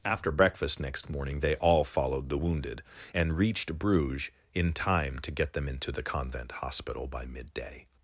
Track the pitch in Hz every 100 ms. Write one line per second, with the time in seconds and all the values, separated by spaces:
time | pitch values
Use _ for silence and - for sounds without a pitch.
0 | 101 87 82 73 95 - 71 - 69 65
1 | - 71 69 71 73 - 85 82 73 -
2 | 65 67 67 71 85 78 - - - -
3 | - 90 82 80 107 113 - 80 98 92
4 | 69 67 - _ _ 90 85 78 - 90
5 | 71 65 - 76 76 82 69 65 - 65
6 | - 73 65 62 64 - 65 - - 58
7 | 65 62 62 62 - - 60 - - _